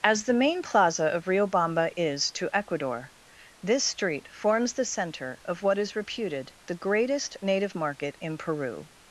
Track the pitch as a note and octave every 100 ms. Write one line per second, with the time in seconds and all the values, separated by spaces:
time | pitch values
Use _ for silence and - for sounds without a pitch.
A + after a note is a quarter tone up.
0 | G#3 G#3+ G#3+ A#3+ C#4 F4+ E4+ G#3+ F3 E3
1 | D#3 E3+ E3+ F#3+ G3+ F#3+ E3 E3 E3 -
2 | E3 C#3+ - - F#3 G3 G3+ E3 C3+ A#2+
3 | C3 - - - - - F3+ C4 - -
4 | F#3+ C#3+ - - G#3+ A3 A#3+ - B3 -
5 | F3 - B2+ - - F3 G3 G3 G3+ G#3+
6 | G#3 - G3+ C#3 C3 - - F3 F#3+ G#3
7 | B3 C#4+ - - G3 F#3+ G3+ F3+ D3+ C#3+
8 | C#3+ - E3 D#3 - D3+ C3 E2 D2+ -
9 | -